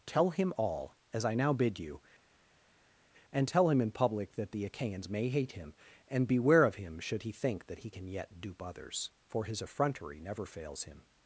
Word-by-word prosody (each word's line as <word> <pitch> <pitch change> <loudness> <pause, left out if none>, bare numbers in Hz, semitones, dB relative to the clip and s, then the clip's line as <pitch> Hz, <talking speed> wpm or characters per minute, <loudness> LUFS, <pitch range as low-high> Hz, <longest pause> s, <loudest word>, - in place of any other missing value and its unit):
Tell 160 +7 +4
him 185 +2 +1
all 110 -3 -2 0.2
as 115 0 -1
I 110 -1 +2
now 135 +5 +4
bid 125 -8 +2
you, 75 -4 -10 1.3
and 135 -1 +2
tell 180 +2 +6
him 135 -4 +6
in 110 -2 0
public 110 -6 0
that 105 -5 -5
the 105 -2 -4
Achaeans 100 -4 -5
may 105 +5 -1
hate 135 -1 0
him 80 -6 -13 0.3
and 130 -1 +1
beware 135 +6 +8
of - - +4
him 85 -6 -10
should 110 +5 -3
he 110 - -5
think 110 -3 -3
that - - -10
he 115 - -11
can 95 -2 -12
yet 95 -1 -9
dupe 95 -2 -10
others 90 -1 -5 0.2
for 110 - -2
his 110 -1 -4
effrontery 135 - -2
never - - -7
fails - - -8
him. - - -19
110 Hz, 205 wpm, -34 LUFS, 95-130 Hz, 1.3 s, beware